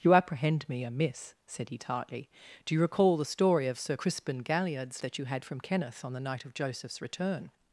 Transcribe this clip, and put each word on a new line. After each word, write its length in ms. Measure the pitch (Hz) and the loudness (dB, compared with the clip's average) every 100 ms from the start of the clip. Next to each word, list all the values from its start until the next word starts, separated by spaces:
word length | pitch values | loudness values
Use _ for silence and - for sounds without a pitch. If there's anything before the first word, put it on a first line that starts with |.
"You 140 | 170 | 10
apprehend 520 | 180 - 139 151 156 - | 8 6 -2 2 0 -2
me 160 | 123 | -6
amiss," 520 | 120 123 156 - - _ | -4 0 0 -2 -16 _
said 240 | _ - 117 | _ -10 -8
he 80 | 123 | -8
tartly. 520 | - 123 - 120 135 _ - - | -6 -6 -4 -10 -12 _ -20 -14
"Do 80 | - | -2
you 80 | 160 | 2
recall 360 | 165 - 190 165 | 2 6 6 6
the 80 | |
story 420 | 147 - 190 170 131 | -2 4 4 6 2
of 120 | 123 | -2
Sir 180 | - | -4
Crispin 440 | 135 190 - - 131 | -2 -2 -2 -6 -6
Galliard's 640 | 120 160 185 135 127 - | -2 0 0 -4 -8 -8
that 180 | 131 - | -8 -6
you 60 | |
had 200 | 131 135 | -4 -6
from 160 | - 135 | -6 -12
Kenneth 440 | - 185 131 - | -2 -2 -2 -8
on 80 | 127 | -10
the 80 | 127 | -6
night 240 | 135 127 | -6 -8
of 100 | 135 | -10
Joseph's 460 | - 135 120 - - | -4 -4 -4 -12 -12
return?" 500 | - - - 76 - _ _ | -12 -4 -4 -4 -8 _ _